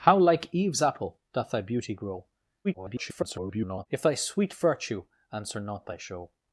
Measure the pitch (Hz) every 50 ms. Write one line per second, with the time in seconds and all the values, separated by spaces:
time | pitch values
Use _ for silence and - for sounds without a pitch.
0 | - - 160 196 180 170 165 160 - - - 170 202 196 147 - 156 139 - -
1 | 107 85 _ _ _ _ - 127 120 - - 113 98 98 117 123 - - 104 -
2 | 110 98 95 92 - _ _ _ _ _ _ _ _ 196 180 - 95 95 113 120
3 | - - - - - - - - 92 98 95 110 110 92 95 98 98 _ - -
4 | - 160 139 - - - - 196 208 185 - - - 170 139 - - - 117 95
5 | 87 _ _ _ _ _ - 107 104 - - 107 101 104 104 98 _ - 87 85
6 | - - 98 90 90 - _ _ _ _